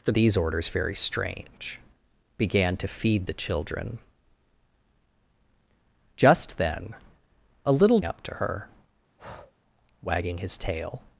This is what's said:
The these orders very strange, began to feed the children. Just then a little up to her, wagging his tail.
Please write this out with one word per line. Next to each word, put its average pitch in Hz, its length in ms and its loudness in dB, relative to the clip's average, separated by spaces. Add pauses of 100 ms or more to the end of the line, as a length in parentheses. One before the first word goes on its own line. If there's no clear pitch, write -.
The - 100 0
these 110 240 6
orders 82 300 -2
very 82 260 -4
strange, - 840 -6 (580)
began 92 380 2
to - 100 -6
feed 107 400 0
the - 100 -6
children. - 640 -4 (2250)
Just - 400 6
then 87 380 -4 (680)
a 143 80 2
little 202 320 6
up - 200 -6
to - 100 -10
her, - 340 -6 (1300)
wagging 87 360 -4
his 92 200 -2
tail. - 460 -6 (160)